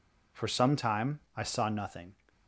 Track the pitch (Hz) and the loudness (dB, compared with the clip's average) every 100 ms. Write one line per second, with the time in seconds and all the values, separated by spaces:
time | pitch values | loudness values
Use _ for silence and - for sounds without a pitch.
0 | _ _ _ - 185 - 127 143 117 104 | _ _ _ -6 -4 4 4 4 2 0
1 | 127 151 _ - 104 - 107 104 98 - | 0 -4 _ -8 -4 -2 0 -2 -6 -10
2 | 90 107 _ _ | -16 -20 _ _